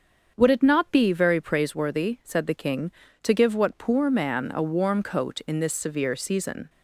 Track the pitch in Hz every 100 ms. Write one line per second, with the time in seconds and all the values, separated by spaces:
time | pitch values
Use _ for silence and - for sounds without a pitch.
0 | _ _ _ - 247 269 269 294 339 277
1 | 214 170 175 170 - 156 151 160 147 151
2 | 185 240 - 170 156 160 147 135 165 _
3 | - _ - 220 233 214 202 - - 247
4 | 285 247 143 123 135 - 156 165 190 202
5 | - 156 131 - - 156 160 - 156 147
6 | 135 123 - 196 - - - _